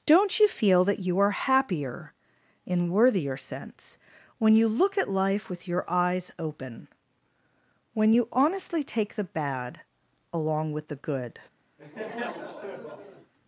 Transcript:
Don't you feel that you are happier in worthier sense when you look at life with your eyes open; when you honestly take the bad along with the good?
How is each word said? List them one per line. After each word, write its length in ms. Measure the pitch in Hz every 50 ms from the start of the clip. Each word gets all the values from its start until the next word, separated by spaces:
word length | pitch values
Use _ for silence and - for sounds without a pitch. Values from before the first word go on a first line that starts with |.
| _
Don't 320 | - 302 370 415 381 - -
you 80 | 427
feel 360 | 403 - - 220 202 185 180 185
that 140 | 190 - -
you 200 | 165 180 175 190
are 120 | 202 208
happier 800 | - - - - 262 262 262 262 190 151 143 127 135 139 151 - _ _ _ _ _ _ _ _ _ _ _
in 260 | - 180 175 175 170
worthier 460 | 175 202 233 254 220 190 143 139 131
sense 600 | - - - 131 139 147 - - - - - - _ _ _ - - - _ _ _
when 160 | 220 220 220
you 120 | 220 226
look 300 | 220 214 240 - 294 -
at 120 | 403 - -
life 380 | 196 190 190 196 196 202 -
with 200 | - 180 - -
your 180 | 180 175 175 -
eyes 440 | - 175 180 175 180 185 185 175 - - -
open; 480 | 165 156 147 - 139 127 117 - 147 _ _ _ _ _ _ _ _ _ _ _ _ _ _ _ _ _ _ _ _ _ _
when 180 | 220 214 214
you 200 | 220 240 - -
honestly 500 | - 254 269 320 381 392 - - - 320
take 340 | 285 - - 226 208 202 -
the 100 | - 196
bad 560 | - _ 160 151 143 135 127 123 120 165 165 - _ _ _ _ _ _ _ _ _
along 400 | - 165 151 156 156 151 160 156
with 160 | 147 151 151
the 80 | - 147
good? 460 | 135 - - 143 131 127 120 - - - - _ _ _ _ _ _ - - - - 220 - - 233 240 - - - - - - - - 196 180 - - - - - - - - - - _ _ _ _